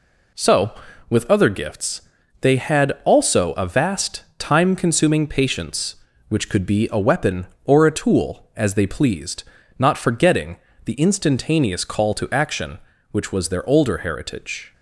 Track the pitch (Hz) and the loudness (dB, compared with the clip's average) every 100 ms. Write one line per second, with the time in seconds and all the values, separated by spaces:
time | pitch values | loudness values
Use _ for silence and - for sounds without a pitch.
0 | _ _ _ - - 131 101 - - - | _ _ _ -4 2 4 2 -6 -20 -20
1 | - 117 - 208 147 90 73 - - - | -2 -2 2 4 4 0 -10 -8 -10 -10
2 | _ _ _ _ 135 131 - 147 139 - | _ _ _ _ 0 0 2 0 0 0
3 | - 262 - 104 85 - 92 123 170 196 | 2 4 4 0 0 -2 -2 0 -2 -4
4 | - - _ _ - 151 180 185 175 160 | -6 -10 _ _ 0 2 2 2 0 2
5 | 156 156 151 - 135 - 80 - - - | 2 2 0 0 -2 -2 -6 -8 -8 -12
6 | _ _ _ 107 - 107 92 101 110 110 | _ _ _ -4 0 -2 0 0 0 0
7 | 101 175 107 90 92 _ - 147 156 151 | 0 2 0 -2 -10 _ 2 4 4 2
8 | - 127 - - _ - 107 101 98 - | 2 2 2 -8 _ -2 -2 0 -2 0
9 | 143 82 76 - - _ _ - 131 131 | 0 0 -8 -12 -16 _ _ -2 0 0
10 | 135 117 175 123 78 87 _ _ - 113 | -4 2 2 2 -4 -14 _ _ -10 0
11 | 170 190 160 127 - 160 120 87 - - | 0 2 0 -2 0 0 0 -2 -6 -2
12 | 107 101 - 127 151 - 76 71 - _ | -2 -2 -4 -2 -2 -6 -8 -12 -20 _
13 | _ 104 - 98 87 90 - 151 131 80 | _ -6 -2 -4 -4 -6 2 2 2 -2
14 | 87 69 - - - - - _ | -6 -8 -10 -12 -12 -14 -14 _